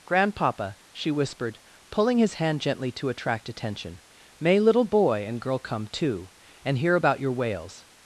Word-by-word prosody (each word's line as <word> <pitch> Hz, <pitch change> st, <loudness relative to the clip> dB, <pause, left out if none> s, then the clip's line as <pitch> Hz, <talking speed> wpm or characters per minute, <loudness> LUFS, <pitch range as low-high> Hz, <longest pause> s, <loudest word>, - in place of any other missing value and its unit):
"Grandpapa," 180 Hz, -, +1 dB
she 160 Hz, -, -3 dB
whispered, 130 Hz, -6 st, -3 dB, 0.3 s
pulling 235 Hz, +4 st, +3 dB
his 220 Hz, -4 st, +4 dB
hand 160 Hz, -2 st, 0 dB
gently 135 Hz, -3 st, -2 dB
to 135 Hz, +3 st, -4 dB
attract 115 Hz, -1 st, -3 dB
attention, 105 Hz, -7 st, -9 dB, 0.4 s
"may 175 Hz, +6 st, +5 dB
little 225 Hz, +3 st, +6 dB
boy 200 Hz, -, +3 dB
and 120 Hz, +1 st, -6 dB
girl 130 Hz, +3 st, -2 dB
come, 110 Hz, -3 st, -6 dB
too, 95 Hz, -3 st, -3 dB, 0.3 s
and 135 Hz, -1 st, 0 dB
hear 175 Hz, +5 st, +4 dB
about 145 Hz, -6 st, +3 dB
your 135 Hz, -1 st, -1 dB
whales?" 120 Hz, -6 st, -5 dB
135 Hz, 165 wpm, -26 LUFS, 115-175 Hz, 0.4 s, little